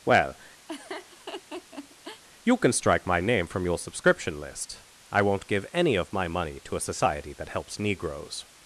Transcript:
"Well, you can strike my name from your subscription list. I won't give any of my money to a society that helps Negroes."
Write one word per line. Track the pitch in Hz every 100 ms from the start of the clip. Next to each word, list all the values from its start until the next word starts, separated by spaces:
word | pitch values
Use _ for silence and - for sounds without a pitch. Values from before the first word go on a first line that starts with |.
"Well, | - 113 69 64 - - - 294 - 330 - - - 359 - 349 - 262 - - - 440 - -
you | -
can | 247 135
strike | - 104 85
my | - 87
name | 95 117
from | 85 98
your | 87 85
subscription | - - 180 175 - 73
list. | 71 - - - - - -
I | 101
won't | 101 98 -
give | 101 -
any | 170 175
of | 98 82
my | 98 87
money | 87 80 69
to | - 90
a |
society | - 82 98 76 73
that | 71 80
helps | - - -
Negroes." | 104 92 82 71 - - - -